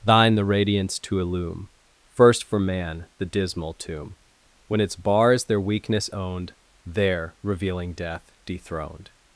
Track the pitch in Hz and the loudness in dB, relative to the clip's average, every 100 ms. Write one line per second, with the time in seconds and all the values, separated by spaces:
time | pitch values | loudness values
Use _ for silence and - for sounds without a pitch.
0 | 107 110 113 107 98 101 101 101 95 - | 6 6 6 4 2 2 2 2 -2 -6
1 | - 98 87 90 85 82 95 _ _ _ | -4 -2 -2 -2 -4 -8 -14 _ _ _
2 | _ - 120 117 - 104 95 92 85 80 | _ 6 6 6 -2 -2 0 -2 -4 -8
3 | 85 _ 90 101 92 - 80 78 - 78 | -12 _ -4 -2 -2 -4 -8 -10 -10 -10
4 | 73 85 _ _ _ _ _ 107 101 - | -12 -18 _ _ _ _ _ -2 0 -2
5 | 101 104 117 123 - 104 98 104 - 107 | 0 4 4 4 2 -2 0 -2 -2 -2
6 | - 101 92 90 90 - _ _ - 85 | -2 -8 -6 -8 -10 -18 _ _ -8 0
7 | 98 87 80 - 101 92 95 90 87 82 | 2 2 -4 -8 -6 -2 -2 -4 -6 -8
8 | 85 80 _ _ - 90 - 82 76 82 | -8 -8 _ _ -10 -10 -8 -8 -8 -14
9 | 95 _ _ | -20 _ _